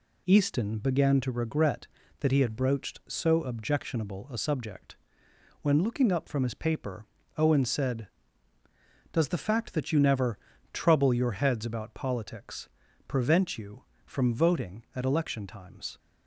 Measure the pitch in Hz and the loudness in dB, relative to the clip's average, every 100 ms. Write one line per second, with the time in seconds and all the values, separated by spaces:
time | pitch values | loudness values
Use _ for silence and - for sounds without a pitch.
0 | _ _ - 202 - - 104 110 123 131 | _ _ 4 4 4 -2 -2 -2 0 2
1 | 139 139 131 120 117 147 156 - - _ | 4 2 0 -4 -4 0 0 0 -12 _
2 | _ _ - 139 120 113 131 139 - - | _ _ 0 2 2 0 0 0 -4 -14
3 | _ - 165 165 127 117 110 147 - 117 | _ -4 2 2 0 -6 -2 -4 -2 -6
4 | 104 98 131 123 - 143 113 92 - - | -4 -8 -8 -6 -2 -2 -4 -12 -18 -20
5 | _ _ _ _ _ _ 147 143 202 - | _ _ _ _ _ _ 2 2 2 2
6 | 247 180 - 143 127 - 160 156 110 92 | 2 2 -2 -2 -2 -2 -2 -2 -6 -12
7 | - _ _ - 160 151 127 - 131 117 | -16 _ _ 2 4 4 2 0 -2 -4
8 | 104 _ _ _ _ _ _ _ _ _ | -10 _ _ _ _ _ _ _ _ _
9 | _ 165 151 - - 220 - 160 - 151 | _ -2 0 -2 0 -2 -2 -6 0 4
10 | 143 131 123 110 _ _ _ - - 156 | 4 4 0 -2 _ _ _ -2 4 4
11 | 135 120 123 98 139 117 110 113 107 - | 4 2 0 0 0 0 -4 -6 -8 -6
12 | 131 123 107 104 - - - _ _ _ | -4 -4 -6 -14 -14 -16 -16 _ _ _
13 | - 135 123 170 190 - 101 110 _ _ | -4 -2 2 2 2 -6 -10 -14 _ _
14 | _ - 123 117 170 165 98 101 _ 131 | _ 0 0 4 2 2 -4 -10 _ -6
15 | 127 151 - - 98 104 90 90 - - | -2 -2 -2 -8 -10 -12 -16 -14 -14 -14
16 | _ _ | _ _